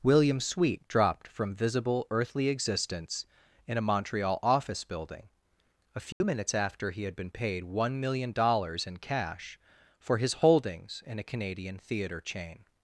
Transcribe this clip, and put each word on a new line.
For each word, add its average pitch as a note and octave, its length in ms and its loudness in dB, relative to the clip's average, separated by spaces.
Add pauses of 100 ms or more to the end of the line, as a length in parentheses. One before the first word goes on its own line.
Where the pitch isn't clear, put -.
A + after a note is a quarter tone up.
William C#3 360 6
Sweet D3 480 0
dropped G#2 400 2
from G2+ 260 -4
visible A#2+ 560 0
earthly A#2+ 380 0
existence G2 800 -4 (400)
in A#2 100 -2
a A2+ 40 2
Montreal G2+ 600 0
office B2+ 420 0
building - 460 -10 (640)
a B2 60 -8
few - 260 -4
minutes C3+ 300 0
after G2+ 380 -2
he G#2 100 -6
had F#2+ 140 -4
been F2+ 140 -6
paid F#2+ 340 -2
one A2+ 360 0
million C3 320 -2
dollars G#2+ 540 2
in F2+ 100 -8
cash F2+ 640 -6 (400)
for - 180 0
his A#2+ 180 0
holdings A2 720 4
in A2 140 -6
a G2+ 40 -8
Canadian F#2+ 540 -6
theater F#2 440 -4
chain. E2+ 420 -10 (200)